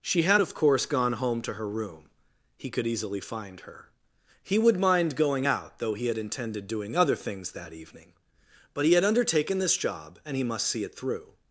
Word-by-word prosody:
She 170 Hz, -2 st, +2 dB
had, 200 Hz, +4 st, +6 dB
of 195 Hz, -, 0 dB
course, 140 Hz, -4 st, +3 dB
gone 125 Hz, -4 st, +1 dB
home 120 Hz, 0 st, -2 dB
to -, -, -5 dB
her 105 Hz, 0 st, -6 dB
room. 100 Hz, -8 st, -7 dB, 0.5 s
He -, -, -8 dB
could 115 Hz, -, -2 dB
easily 105 Hz, -3 st, -3 dB
find 100 Hz, -4 st, -10 dB
her. -, -, -17 dB, 0.5 s
He 200 Hz, -, 0 dB
would 225 Hz, -4 st, +5 dB
mind 180 Hz, -6 st, +3 dB
going 140 Hz, -3 st, +1 dB
out, 140 Hz, -, -1 dB
though 110 Hz, -2 st, -2 dB
he 120 Hz, +4 st, -4 dB
had 115 Hz, -1 st, -1 dB
intended 110 Hz, -2 st, -6 dB
doing 105 Hz, +2 st, -5 dB
other 180 Hz, 0 st, +4 dB
things 95 Hz, -3 st, -7 dB
that 85 Hz, -2 st, -11 dB
evening; 80 Hz, 0 st, -17 dB, 0.6 s
but 145 Hz, -, -1 dB
he 165 Hz, -, +6 dB
had 175 Hz, +2 st, +6 dB
undertaken 195 Hz, -5 st, +2 dB
this 185 Hz, -3 st, +4 dB
job 85 Hz, -1 st, -6 dB
and 140 Hz, -3 st, -5 dB
he 135 Hz, -, 0 dB
must 115 Hz, -3 st, -1 dB
see -, -, 0 dB
it -, -, -11 dB
through. -, -, -6 dB
120 Hz, 210 wpm, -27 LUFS, 105-165 Hz, 0.6 s, had